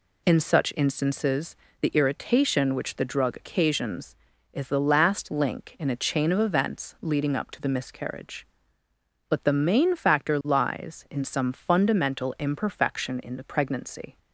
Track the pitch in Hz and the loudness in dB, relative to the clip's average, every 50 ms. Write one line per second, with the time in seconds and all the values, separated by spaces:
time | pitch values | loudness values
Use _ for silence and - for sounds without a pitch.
0 | _ _ _ _ _ 185 170 160 - - - 143 - - - - 143 139 - - | _ _ _ _ _ 4 4 4 4 4 2 2 2 2 -2 0 0 0 0 0
1 | 139 139 139 - - 139 135 139 165 - - _ _ _ _ _ - - - 151 | -2 -2 -2 -2 -2 0 0 -2 -4 -8 -14 _ _ _ _ _ -4 2 2 2
2 | 143 135 151 - - - 240 262 285 - - 151 139 135 135 131 - - - - | 2 2 0 -4 -2 2 2 2 2 2 2 2 2 2 0 -2 -4 -6 -4 -4
3 | 135 127 - 139 131 123 113 - _ - - 190 165 156 147 - 131 110 90 80 | -6 -2 0 0 0 0 -2 -6 _ -4 0 2 2 2 2 0 -2 -4 -4 -6
4 | - - - _ _ _ _ _ _ _ _ 139 135 - 143 139 143 147 147 147 | -10 -12 -20 _ _ _ _ _ _ _ _ -8 -4 -2 0 0 2 4 4 6
5 | 160 190 202 - - - 147 147 147 123 85 - _ - - _ 160 135 123 - | 4 4 2 -2 -8 -6 -2 0 0 0 -2 -6 _ -18 -12 _ -4 -4 -2 -2
6 | - - - 156 147 160 180 202 220 208 170 139 139 - - - - - - _ | -4 -2 0 0 0 2 2 0 0 0 0 0 0 -2 -6 -10 -14 -18 -16 _
7 | - 160 151 143 143 147 139 110 - - - - - 139 135 127 127 - - - | -4 -2 -2 0 0 0 -2 -2 -4 -8 -12 -6 -4 -2 -2 -2 -4 -8 -12 -8
8 | 143 - - - - - - - - _ _ _ _ _ _ _ _ _ _ _ | -8 -8 -8 -10 -14 -14 -16 -16 -16 _ _ _ _ _ _ _ _ _ _ _
9 | _ _ _ _ _ _ 160 143 _ 151 143 143 147 165 202 254 330 370 359 - | _ _ _ _ _ _ -4 0 _ 2 2 4 2 4 4 4 4 2 0 2
10 | - 185 156 143 - - 151 143 - 147 143 139 123 - - - - - - - | 2 2 2 2 2 -2 -2 -2 0 2 2 2 2 0 -2 -6 -10 -12 -14 -16
11 | - _ - 143 135 - - 139 127 127 127 - - - 175 185 196 214 220 190 | -18 _ -6 -6 -6 -2 -2 -2 -2 -2 -4 -6 0 2 4 4 4 4 2 2
12 | 143 135 135 - 127 131 - - 151 143 147 - 214 208 - - 127 - _ - | 2 0 -2 -2 -4 -6 -4 -4 -4 -4 -2 -2 -4 -6 0 0 0 0 _ -6
13 | - - 131 123 - 123 123 - - - - 151 147 - 135 123 - - - - | -6 -6 -6 -6 -6 -8 -10 -10 -10 -4 -2 -2 0 0 -2 -6 -6 -10 -12 -14
14 | - - _ _ _ _ | -14 -14 _ _ _ _